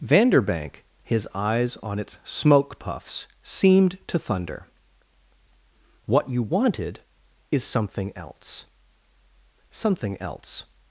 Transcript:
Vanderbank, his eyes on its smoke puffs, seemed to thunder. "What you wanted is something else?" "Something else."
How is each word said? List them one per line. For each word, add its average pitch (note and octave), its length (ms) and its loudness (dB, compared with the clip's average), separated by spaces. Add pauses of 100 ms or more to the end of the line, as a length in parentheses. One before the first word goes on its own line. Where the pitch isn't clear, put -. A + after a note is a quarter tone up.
Vanderbank, A2+ 800 2 (200)
his A2 320 -2
eyes A2+ 420 0
on G2+ 220 -4
its - 240 -8
smoke - 560 2
puffs, - 480 -10 (160)
seemed F#3+ 640 4
to - 100 -4
thunder. F2+ 500 -6 (1400)
"What C3+ 240 0
you B2 120 -2
wanted A#2 600 -2 (500)
is C#3 120 0
something G2+ 520 -2
else?" - 500 -12 (1040)
"Something F3 500 -4
else." - 460 -8 (240)